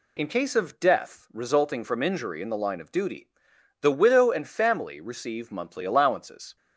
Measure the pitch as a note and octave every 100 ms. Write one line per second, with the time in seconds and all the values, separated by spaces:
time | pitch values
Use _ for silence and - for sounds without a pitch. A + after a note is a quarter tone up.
0 | _ - D3+ A#3+ C4+ A#3 E3 - F3+ E3+
1 | - - _ A2 A#2+ D3 D3 B2+ G#2+ A#2
2 | D3+ F#3 A2+ D#2 G#2 G#2+ G2+ F2+ D#2 F3
3 | G3 - _ _ _ _ _ _ D3 C#3
4 | A3 B3+ B3 E3 D3 - A3+ G3+ E2+ D2
5 | F#2+ A#2+ B2 A2+ A2+ F#2+ E2+ - F#2 B2
6 | C#3+ G2 - - - _ _